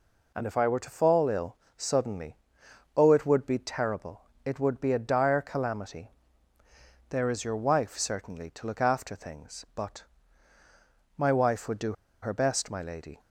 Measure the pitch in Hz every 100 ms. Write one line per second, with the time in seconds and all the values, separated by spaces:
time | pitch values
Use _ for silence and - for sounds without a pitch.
0 | _ _ _ - 110 127 120 127 - -
1 | 160 170 143 101 85 - _ _ - 135
2 | 120 98 80 - _ _ - - _ -
3 | 156 151 143 143 131 127 - - 117 101
4 | 85 101 _ _ - 131 139 120 135 123
5 | 113 127 139 143 - 139 123 107 98 82
6 | 104 _ _ _ _ _ _ - - _
7 | _ 135 123 120 117 110 123 156 110 -
8 | - 101 - 85 82 - 113 107 123 131
9 | - 101 87 76 - - - - 101 -
10 | - _ _ _ _ _ - _ _ _
11 | _ - 143 135 123 117 - 107 113 98
12 | _ _ 107 101 135 - - 98 85 85
13 | 78 71 _